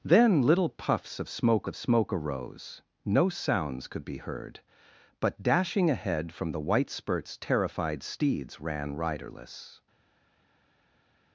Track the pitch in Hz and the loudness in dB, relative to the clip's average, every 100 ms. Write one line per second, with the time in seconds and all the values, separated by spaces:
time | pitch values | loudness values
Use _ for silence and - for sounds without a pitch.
0 | 95 202 240 170 123 170 175 - - 120 | 6 6 8 6 6 4 2 -2 -2 -2
1 | - - 90 - 117 110 - - - 113 | -2 -8 -8 0 2 2 0 -6 2 2
2 | 110 90 73 67 58 52 - - _ _ | 2 -2 -2 -4 -6 -12 -18 -20 _ _
3 | - 113 185 - - 107 76 65 - 82 | 0 2 2 0 0 0 0 -4 -6 -8
4 | 73 67 - 64 55 - _ _ - - | -8 -8 -8 -8 -10 -16 _ _ -20 -20
5 | _ _ 104 - 101 151 185 202 175 110 | _ _ -2 0 2 2 2 2 2 2
6 | 104 80 82 - 85 78 76 110 139 - | 0 -2 -4 -4 -4 -2 0 0 0 -6
7 | - 87 - - - 123 92 - 80 76 | -4 -4 -4 -14 -2 0 0 -2 -4 -4
8 | - - 147 90 65 - 80 73 73 71 | -8 -2 -2 0 -6 -8 -6 -4 -4 -2
9 | 82 73 58 53 60 - - - _ _ | -2 -4 -8 -14 -16 -16 -18 -20 _ _
10 | _ _ _ _ _ _ _ _ _ _ | _ _ _ _ _ _ _ _ _ _
11 | _ _ _ | _ _ _